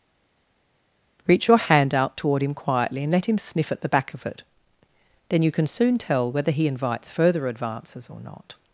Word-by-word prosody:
Reach 175 +5 +4
your 230 0 +9
hand 150 -10 +3
out 135 0 0
toward 140 -2 -1
him 140 +1 -2
quietly 130 -1 -2
and 150 +3 -3
let 180 0 +2
him 225 -2 +1
sniff 160 -5 -3
at - - -6
the - - -3
back - - 0
of - - -15
it. - - -9 0.9
Then 170 -2 +1
you 160 -1 +2
can 160 +1 0
soon 240 - +1
tell 130 - -1
whether 145 +5 -1
he 155 +1 0
invites 130 -4 -4
further 165 -4 +1
advances 120 +1 -8
or - - -17
not." - - -17
145 Hz, 190 wpm, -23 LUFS, 130-170 Hz, 0.9 s, your